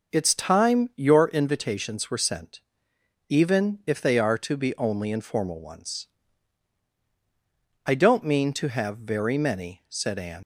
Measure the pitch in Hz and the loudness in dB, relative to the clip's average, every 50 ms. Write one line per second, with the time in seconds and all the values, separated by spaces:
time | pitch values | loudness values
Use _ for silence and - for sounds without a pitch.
0 | _ _ - 160 156 - - - - - 185 196 220 240 240 240 240 247 _ - | _ _ -2 0 2 2 -2 0 2 2 4 4 4 4 2 2 0 -2 _ -2
1 | 139 139 151 151 160 156 - 151 143 139 147 143 - 127 104 98 - - 107 107 | 4 6 8 8 6 4 2 -2 0 0 -2 -4 -2 -4 -4 -4 -6 -8 -6 -8
2 | - - 127 113 - - - 80 87 _ - - _ _ _ _ _ _ _ _ | -6 -6 -4 -4 -2 -4 -4 -6 -10 _ -20 -20 _ _ _ _ _ _ _ _
3 | _ _ _ _ _ _ 143 147 165 170 196 190 202 208 208 202 _ - 143 - | _ _ _ _ _ _ 2 2 4 4 4 2 2 0 -4 -6 _ -4 -4 0
4 | - 143 123 120 110 107 113 110 - - 151 143 139 131 - - 127 110 104 104 | 0 2 2 4 4 2 0 0 -2 -6 -4 -4 -2 -4 -2 -2 -2 -2 -2 -2
5 | 107 107 107 110 - - - 113 98 90 85 82 80 76 82 - - - - - | -4 -4 -4 -6 -6 -4 -4 -4 -4 -4 -8 -10 -12 -16 -18 -16 -14 -12 -12 -12
6 | - _ _ _ _ _ _ _ _ _ _ _ _ _ _ _ _ _ _ _ | -12 _ _ _ _ _ _ _ _ _ _ _ _ _ _ _ _ _ _ _
7 | _ _ _ _ _ _ _ _ _ _ _ _ _ _ _ _ _ - 135 131 | _ _ _ _ _ _ _ _ _ _ _ _ _ _ _ _ _ -2 2 4
8 | 165 220 247 233 - 156 147 143 139 143 139 - - 143 113 131 107 104 104 117 | 6 6 6 4 2 0 0 2 2 0 -2 -2 -6 -4 -2 -2 -4 -4 -6 -8
9 | 110 107 110 104 104 113 131 143 151 139 104 92 90 87 92 _ _ _ - - | -6 -4 -4 -2 -2 -2 0 0 0 -2 -2 -4 -8 -12 -12 _ _ _ -10 -6
10 | - 120 101 95 90 87 82 85 95 | -6 -6 -6 -6 -8 -10 -12 -12 -14